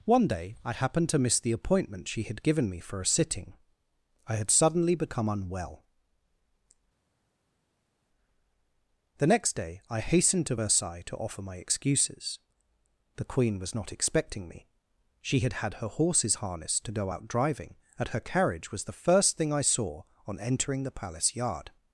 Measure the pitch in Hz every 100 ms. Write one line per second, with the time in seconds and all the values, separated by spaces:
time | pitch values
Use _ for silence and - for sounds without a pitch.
0 | - 254 180 87 90 - - 117 131 165
1 | 170 151 123 - 120 113 - 196 - 95
2 | - 117 107 107 156 156 113 87 - 98
3 | 90 - 160 - 87 - _ _ _ _
4 | _ _ - 113 107 - 160 165 170 170
5 | 165 - 107 104 90 92 80 78 _ _
6 | _ _ _ _ _ _ _ _ _ _
7 | _ _ _ _ _ _ _ _ _ _
8 | _ _ _ _ _ _ _ _ _ _
9 | _ - 143 226 - - 82 87 _ 113
10 | - 170 - 185 156 117 107 - 92 87
11 | - - - - 98 90 - - 135 143
12 | - - - - _ _ _ _ _ _
13 | _ - 110 - 117 98 92 117 - -
14 | - 160 - 107 85 - _ _ _ _
15 | _ _ - 139 127 - 107 - 110 -
16 | 165 165 107 - 98 87 78 - - 107
17 | 98 85 110 120 143 143 - - _ -
18 | 123 113 - - 170 85 - 104 - -
19 | - 185 185 - 156 147 - - 98 76
20 | - _ - 90 113 127 - 135 131 -
21 | 95 82 - 113 120 78 - _ _